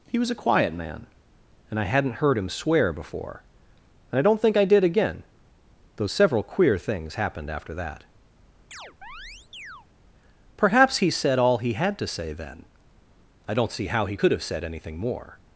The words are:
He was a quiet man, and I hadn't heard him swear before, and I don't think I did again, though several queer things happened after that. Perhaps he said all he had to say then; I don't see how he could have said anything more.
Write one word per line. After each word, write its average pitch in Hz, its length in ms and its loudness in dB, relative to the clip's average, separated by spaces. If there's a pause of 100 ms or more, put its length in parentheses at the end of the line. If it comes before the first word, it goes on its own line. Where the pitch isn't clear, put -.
He 233 120 -2
was 240 120 0
a 240 40 -2
quiet 143 380 2
man, 80 340 -8 (600)
and 107 100 -2
I 104 60 0
hadn't 127 300 0
heard 139 220 2
him 95 120 -2
swear 147 420 2
before, 82 520 -10 (680)
and 123 80 2
I - 20 4
don't 214 200 4
think 214 160 4
I 202 80 6
did 196 200 0
again, 165 400 0 (720)
though 107 100 -2
several 139 380 4
queer 127 360 4
things 80 380 -6
happened 87 340 -4
after 76 240 -8
that. 80 300 -8 (2500)
Perhaps 240 420 4
he 175 120 2
said 135 280 2
all 123 200 4
he 117 160 -2
had 190 260 -2
to 101 80 -4
say 80 260 -8
then; 76 320 -14 (840)
I 110 60 -4
don't 113 180 0
see 101 160 -6
how 107 180 0
he 101 120 -6
could 180 160 4
have 104 120 2
said 80 200 -6
anything 80 340 -10
more. - 420 -6 (160)